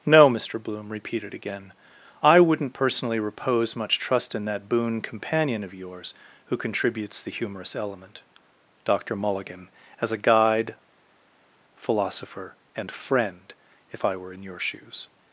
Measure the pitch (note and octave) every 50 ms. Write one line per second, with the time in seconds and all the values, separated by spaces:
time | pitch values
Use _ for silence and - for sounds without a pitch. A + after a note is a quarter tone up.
0 | _ D3+ D3+ D#3 D3+ C3+ A#2+ A2 - - - A2 A2 A2 G#2+ G#2+ G#2+ G#2 G#2+ G#2+
1 | G#2+ - - A2 G#2 G2+ G2+ G2+ - G#2 G2 G2 G2 F#2+ - _ - - - -
2 | - - - - - D3+ E3 F3 F3+ E3 D#3+ D3+ D3 B2+ - - C3+ B2+ - -
3 | C#3 A#2 A2+ A2+ G#2+ G#2+ - - - C#3 B2 A#2 A#2 A2 - A#2+ A2 G#2 - -
4 | - - C3 A#2+ - - - A2 G#2 G#2+ G#2 G2+ G2+ G#2 A#2+ A#2+ A#2 A#2 A2+ A2+
5 | - - - G#2 - - D#3+ D#3+ D#3 C#3+ A#2 G#2 G2+ F2+ F#2+ F#2 F#2 F2+ F#2 F2+
6 | E2+ - - - - - - _ _ _ B2 A#2+ - A#2 G#2 - - A#2+ A2 A2
7 | G#2 G2+ - - - G#2 F#2+ - A#2 G2+ G2+ F#2+ F2+ - - B2+ G#2+ G2+ G2 F2+
8 | F#2 F#2+ G#2 - _ _ _ - _ _ _ _ _ _ _ _ _ - G2+ F2+
9 | - - A2 G2 G2+ G#2 G2 F#2+ F#2+ - F#2 F2+ F2+ - _ - - - - -
10 | B2+ G#2+ A2 G#2+ G#2 A#2+ A2+ A2 A2 A2 A2 A2+ A2+ A2+ - _ _ _ _ _
11 | _ _ _ _ _ _ _ _ _ _ _ _ _ _ _ _ - - A#2 G#2
12 | G2 F#2+ - - - - - G2+ F#2 F2+ - _ _ _ _ - G2+ F#2 - -
13 | - - C3+ B2+ A#2 G2 F2+ F#2 - - - _ _ _ _ _ _ _ - -
14 | - G#2 F#2+ F#2 F#2 F#2 F#2 F#2+ G2 F#2+ F2+ E2+ - - - - - A#2 - -
15 | - _ _ _ _ _